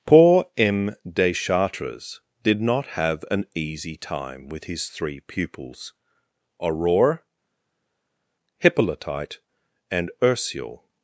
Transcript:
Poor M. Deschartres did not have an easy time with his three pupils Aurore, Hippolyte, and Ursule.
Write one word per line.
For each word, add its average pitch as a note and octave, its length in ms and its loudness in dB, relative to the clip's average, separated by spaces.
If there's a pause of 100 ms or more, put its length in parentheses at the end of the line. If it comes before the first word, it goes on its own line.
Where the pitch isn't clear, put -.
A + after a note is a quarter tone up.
Poor E3+ 400 8 (120)
M. G2+ 380 2 (120)
Deschartres F2+ 1120 -2 (240)
did G#2+ 180 2
not A#2+ 260 -2
have D#2+ 440 -4
an G2 140 -2 (100)
easy D#2 400 -6
time C2+ 540 -10
with D#2 160 -12
his F2 220 -8
three D2 320 -8
pupils - 720 -8 (680)
Aurore, F2 580 2 (1400)
Hippolyte, D2+ 800 -2 (520)
and F2 200 -4 (120)
Ursule. C2+ 600 -2 (200)